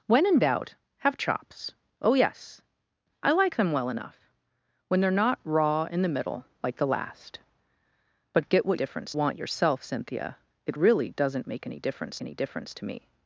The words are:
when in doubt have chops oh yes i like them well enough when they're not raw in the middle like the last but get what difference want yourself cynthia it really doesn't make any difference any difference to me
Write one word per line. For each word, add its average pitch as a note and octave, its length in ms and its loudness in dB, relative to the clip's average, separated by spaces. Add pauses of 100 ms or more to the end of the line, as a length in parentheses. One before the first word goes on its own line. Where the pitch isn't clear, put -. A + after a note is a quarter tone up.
when C4 180 6
in F#4 140 6
doubt C#3 360 0 (240)
have C#4 180 0
chops - 560 -6 (280)
oh B3 120 4
yes - 480 0 (640)
i - 80 4
like F#4 240 2
them F#3 160 2
well C3 180 0
enough - 400 -10 (580)
when F#3 140 2
they're F#3+ 100 2
not G#3 320 2
raw D#3 420 2
in F3 160 -2
the F#3 80 2
middle - 360 -4 (160)
like B2 160 -4
the C#3+ 100 0
last - 520 -6 (960)
but D#3+ 160 0
get F#3 160 4
what F#3+ 160 0
difference - 400 -6
want D3 260 -2
yourself D3 460 -2
cynthia - 540 -8 (280)
it D3 120 -6
really E3 360 2
doesn't C3+ 380 -2
make - 180 -8
any B2+ 140 -10
difference - 420 -6
any D3 140 -10
difference - 400 -6
to G#2 100 -10
me - 220 -10 (180)